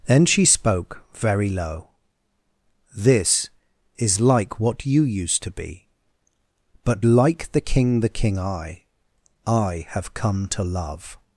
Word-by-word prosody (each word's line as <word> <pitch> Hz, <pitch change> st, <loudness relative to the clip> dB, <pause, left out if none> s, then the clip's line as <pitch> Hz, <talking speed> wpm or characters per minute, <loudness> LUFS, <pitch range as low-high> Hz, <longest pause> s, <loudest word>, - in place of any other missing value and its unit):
Then 140 Hz, +8 st, +6 dB
she 190 Hz, +2 st, +4 dB
spoke 100 Hz, -, +3 dB
very 100 Hz, -2 st, -1 dB
low: 80 Hz, -4 st, -7 dB, 1.1 s
"This 110 Hz, -4 st, +3 dB, 0.5 s
is 105 Hz, -4 st, +2 dB
like 120 Hz, -5 st, +2 dB
what 115 Hz, +4 st, -3 dB
you 140 Hz, +3 st, +3 dB
used 100 Hz, -, -1 dB
to -, -, -9 dB
be; -, -, -14 dB, 1.0 s
but 120 Hz, -2 st, -1 dB
like 125 Hz, +8 st, +3 dB
the 150 Hz, -, +1 dB
King 125 Hz, -4 st, 0 dB
the 115 Hz, -1 st, 0 dB
King 105 Hz, -4 st, -3 dB
I 90 Hz, -2 st, -8 dB, 0.6 s
I 100 Hz, -7 st, -1 dB
have -, -, -8 dB
come 100 Hz, -3 st, -3 dB
to 100 Hz, +3 st, -3 dB
love!" 90 Hz, -4 st, -8 dB
110 Hz, 130 wpm, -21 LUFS, 95-120 Hz, 1.1 s, Then